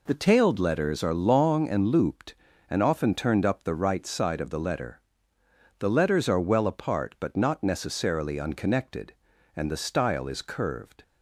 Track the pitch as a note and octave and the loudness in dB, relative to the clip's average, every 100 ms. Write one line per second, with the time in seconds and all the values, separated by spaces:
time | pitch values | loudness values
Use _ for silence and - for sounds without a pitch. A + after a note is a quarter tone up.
0 | - C#3 - A#3 G#3+ G#2+ F2+ D#2+ D2+ D#2 | -4 0 4 6 4 2 0 2 0 0
1 | E2 E2+ F#2+ C3 D#3+ D#3 D#3 G#2 G2+ D#3+ | -2 0 4 4 4 0 0 2 2 4
2 | E2+ - - - _ _ _ F#2 A2+ E3 | 2 -2 -20 -20 _ _ _ 2 2 2
3 | B2+ F2+ B2 G#2+ G2 - - D#2+ F#2+ F#2+ | 0 0 2 4 2 0 -4 -2 -2 -2
4 | - - F#2 E2 C#2 D#2 E2 E2+ B1 - | -6 -4 -2 -2 -4 -4 -4 -4 -8 -14
5 | _ _ _ _ _ _ _ _ G2+ B2 | _ _ _ _ _ _ _ _ 0 2
6 | F#3 F#3+ B2+ F2+ F2+ A2 G#2 - - E2+ | 2 2 2 0 2 2 0 -4 -4 -4
7 | C2 _ D2+ F#2+ B2+ D#3 F#2+ F2 D#2 - | -4 _ -6 -2 -2 0 -2 -4 -6 -4
8 | G#2 D#2+ D2 C#2+ D2+ D2+ G2 C3 - - | -2 -2 -4 -4 -6 -4 -2 -2 -4 -12
9 | G1+ _ _ _ _ - D2+ D#2 - D#3 | -12 _ _ _ _ -6 -4 -4 -4 -2
10 | B2 C#2+ C2+ C2 - - F#2+ A#1+ G1+ - | 0 -2 -6 -10 -10 -6 -6 -6 -14 -20
11 | _ _ | _ _